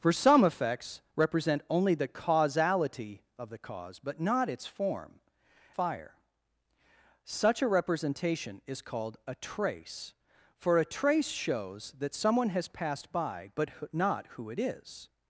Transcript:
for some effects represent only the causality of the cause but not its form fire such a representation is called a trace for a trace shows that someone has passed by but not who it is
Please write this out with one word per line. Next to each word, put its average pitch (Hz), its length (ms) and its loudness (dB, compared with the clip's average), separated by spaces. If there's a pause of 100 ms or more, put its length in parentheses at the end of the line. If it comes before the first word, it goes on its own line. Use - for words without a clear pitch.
for 165 100 4
some 262 320 8
effects 123 580 0 (140)
represent 156 540 2
only 180 240 4
the 143 140 0
causality 156 1120 0 (160)
of 113 140 -12
the 113 80 -14
cause 92 400 -12
but 147 200 -10
not 220 300 0
its 123 160 -8
form 151 560 -4 (480)
fire 147 460 -4 (1080)
such - 380 2
a 262 60 2
representation 165 1000 0
is 135 160 -8
called 110 340 -6 (100)
a 127 80 -8
trace - 760 -6 (460)
for 170 180 4
a 160 80 6
trace 285 440 2
shows 104 680 -4
that 139 160 -4
someone 226 360 2
has 175 180 -2
passed - 440 -6
by 104 420 -4
but - 400 -6
not 165 380 -2
who 110 180 -10
it 135 100 -6
is - 480 -8 (220)